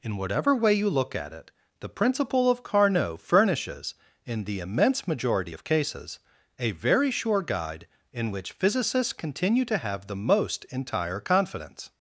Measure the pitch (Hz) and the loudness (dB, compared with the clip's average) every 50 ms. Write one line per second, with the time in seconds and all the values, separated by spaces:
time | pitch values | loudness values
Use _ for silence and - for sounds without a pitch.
0 | - 113 107 98 95 90 98 123 170 285 277 240 220 214 208 202 208 208 160 135 | -4 -4 -4 -2 -2 0 0 0 2 2 2 4 4 2 4 4 2 2 2 0
1 | 127 - - 92 73 78 82 80 - - _ _ _ _ _ _ - 101 - - | 0 0 -4 -6 -6 -6 -10 -14 -16 -18 _ _ _ _ _ _ -12 -12 -2 2
2 | 208 247 254 - 277 - - 254 247 254 247 247 - - - 202 202 196 196 170 | 2 2 2 0 -2 0 2 2 4 2 2 0 -2 0 4 4 4 6 4 2
3 | 113 87 82 - _ - 175 190 220 214 151 - - - 73 71 - - - _ | 2 0 -2 -8 _ 4 6 6 6 6 2 0 -2 -8 -10 -10 -10 -12 -12 _
4 | _ _ _ _ _ 127 117 110 101 101 101 95 87 90 101 131 196 262 262 - | _ _ _ _ _ -6 -4 -4 -2 -2 -4 -4 -4 -2 2 2 4 4 2 0
5 | - - 160 123 - 123 110 95 90 87 - - _ - 160 156 135 - - 69 | -2 -4 -2 0 2 2 2 2 0 -2 -8 -12 _ 0 0 0 0 -2 -6 -10
6 | 73 - - - _ _ _ _ _ _ _ - 127 113 92 80 92 123 170 247 | -12 -12 -16 -18 _ _ _ _ _ _ _ -4 -2 -2 -2 0 2 2 4 4
7 | 285 277 - - - 226 214 196 175 - 110 87 82 78 80 78 - _ _ _ | 2 0 -2 -2 0 0 0 0 0 0 -2 -2 -2 -4 -6 -10 -14 _ _ _
8 | _ _ - 120 113 113 98 98 92 - - _ - 202 208 254 - - - 254 | _ _ -6 -4 -4 -2 -2 -4 -6 -8 -6 _ 0 0 2 0 -4 0 0 -2
9 | 240 - - - - 156 135 - 180 196 226 254 254 - 226 170 131 107 101 98 | -2 -2 -6 -6 -6 -8 -4 -2 0 2 2 2 2 0 -2 -2 -2 -4 -4 -4
10 | 98 98 101 98 101 127 196 214 135 - - - - - 135 127 131 - - 95 | -6 -6 -6 -4 2 2 2 2 2 -2 -4 -10 -10 -8 -6 -6 -4 -4 -4 -4
11 | 87 87 90 90 - - 185 196 196 - - 90 76 76 - - - - _ _ | -2 -2 -4 -6 0 2 2 2 2 0 -6 -10 -10 -10 -14 -18 -18 -18 _ _
12 | _ _ _ | _ _ _